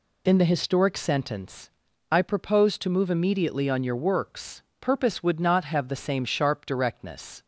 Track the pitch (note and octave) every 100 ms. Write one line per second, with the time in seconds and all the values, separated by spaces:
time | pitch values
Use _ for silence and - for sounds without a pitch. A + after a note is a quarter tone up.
0 | _ _ F#3+ F#3+ E3+ F3 - F3+ G3 -
1 | - C#3 - G2+ F#2 - - _ _ _
2 | _ E3+ - G3+ - G#3 G#3 - F#3 F3+
3 | F#3 E3+ F3+ G3+ E3 C3+ C#3 C3 B2+ B2
4 | E3+ F3+ - - - - _ _ - C4
5 | B3 - F3 D#3+ E3+ F3+ D3 D3+ B2+ C3+
6 | - C3+ B2 - D3 D3 - C3 B2 -
7 | F2+ D2+ - -